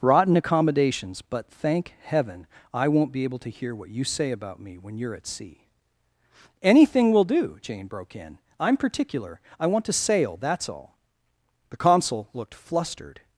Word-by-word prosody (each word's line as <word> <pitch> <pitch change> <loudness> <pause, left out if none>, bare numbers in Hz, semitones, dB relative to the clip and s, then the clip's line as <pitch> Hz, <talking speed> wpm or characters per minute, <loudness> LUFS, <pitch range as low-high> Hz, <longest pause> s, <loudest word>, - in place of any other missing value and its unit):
Rotten 175 +8 +6
accommodations, 145 - +1
but 120 -3 -8
thank 160 +3 -3
Heaven 105 - -3 0.3
I 125 +3 0
won't 150 -1 +3
be 130 -1 -4
able 130 -1 -5
to 120 - -11
hear 120 +1 -9
what 105 - -15
you 120 +6 -5
say 140 0 -2
about 100 -5 -9
me 95 -3 -17
when 100 +4 -14
you're 120 -1 -6
at - - -15
sea." - - -11 1.0
"Anything 250 +2 +7
will 210 -2 +7
do," 315 - -1
Jane 100 -6 -11
broke - - -13
in. - - -16 0.2
"I'm 255 +4 +3
particular. 275 +1 -4 0.2
I 160 - 0
want 220 +5 +1
to 210 - -3
sail 210 -1 +2
that's - - -3
all." - - -14 0.7
The - - -16
consul 165 - +3
looked 120 -3 -11
flustered. 165 - -6
135 Hz, 170 wpm, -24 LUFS, 115-175 Hz, 1.0 s, Anything